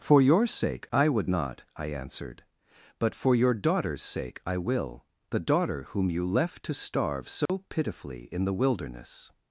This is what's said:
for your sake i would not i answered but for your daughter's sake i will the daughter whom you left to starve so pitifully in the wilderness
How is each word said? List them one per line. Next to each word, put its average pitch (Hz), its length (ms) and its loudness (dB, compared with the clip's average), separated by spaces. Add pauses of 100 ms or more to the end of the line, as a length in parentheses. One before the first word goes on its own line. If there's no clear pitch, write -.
for 147 180 8
your 160 280 6
sake 67 440 -4
i 139 180 4
would 110 200 0
not 78 320 0 (140)
i 76 120 -6
answered 69 560 -8 (540)
but 113 160 0
for 127 220 2
your 123 180 4
daughter's 113 480 0
sake - 460 -6
i 92 100 0
will 87 480 -2 (240)
the 113 100 0
daughter 107 500 0
whom 95 200 2
you 87 160 0
left 113 380 0
to 151 100 -4
starve 78 560 -4
so 185 300 -2 (100)
pitifully 71 640 -4
in 92 140 0
the 98 80 2
wilderness 85 800 -2 (180)